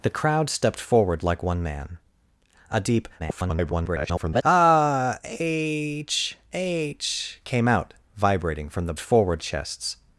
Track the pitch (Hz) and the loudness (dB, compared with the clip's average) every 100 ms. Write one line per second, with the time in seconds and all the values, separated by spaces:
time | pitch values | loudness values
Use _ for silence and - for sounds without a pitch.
0 | - - 156 156 151 - 113 - - 120 | -2 0 0 2 0 0 0 0 4 4
1 | 95 82 85 87 90 87 82 71 67 87 | 4 2 0 0 -2 -2 -2 -6 -10 -14
2 | _ _ _ _ _ _ _ 113 98 113 | _ _ _ _ _ _ _ -2 2 0
3 | - - 80 - 90 85 80 85 85 82 | 0 -10 -8 -4 -2 0 0 -2 -2 -4
4 | 76 87 82 98 151 180 170 160 147 135 | -2 -2 0 0 4 6 6 6 4 2
5 | 127 - - - 165 160 156 151 151 147 | -2 -4 -10 -4 -2 -2 -2 -2 -4 -6
6 | 151 - - - _ 180 185 170 151 143 | -4 -4 -4 -8 _ -6 -2 -2 -4 -4
7 | - - - - - 123 120 107 - - | -6 -6 -8 -12 -4 2 4 2 0 -14
8 | _ 104 101 95 82 76 76 - 85 78 | _ 0 2 2 0 -4 -6 -4 -4 -6
9 | - 117 92 82 - 76 - - - - | 2 4 4 0 -2 -6 -6 -8 -10 -10
10 | _ | _